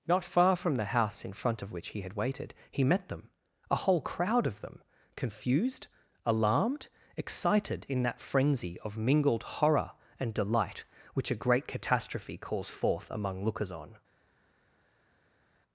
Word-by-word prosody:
Not 180 +2 +3
far 175 +1 +5
from 175 -4 0
the 115 +1 -1
house 110 -4 +1
in 95 - -8
front 115 +3 -2
of 100 - -8
which 85 -1 -7
he 105 - -6
had 95 +1 -9
waited, 130 +6 -3 0.2
he 135 - +1
met 180 +7 +3
them, - - -10 0.4
a - - +3
whole 185 -3 +3
crowd 215 - +1
of 105 -1 -3
them, - - -13 0.3
confused, 125 - -1 0.4
alarmed, 115 - +2 0.3
excited 210 -1 +2
in 130 -2 0
that 125 - -1
frenzy 135 -11 +1
of 110 0 -8
mingled 130 0 +3
horror 150 -1 +2 0.3
and 120 -5 -2
delight 110 +3 0 0.3
which - - +1
a - - -4
great - - +3
catastrophe - - -1
calls - - -5
forth - - -1
among 100 -2 -4
lookers 105 -3 -2
on. 80 -3 -12
125 Hz, 150 wpm, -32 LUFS, 105-170 Hz, 0.4 s, far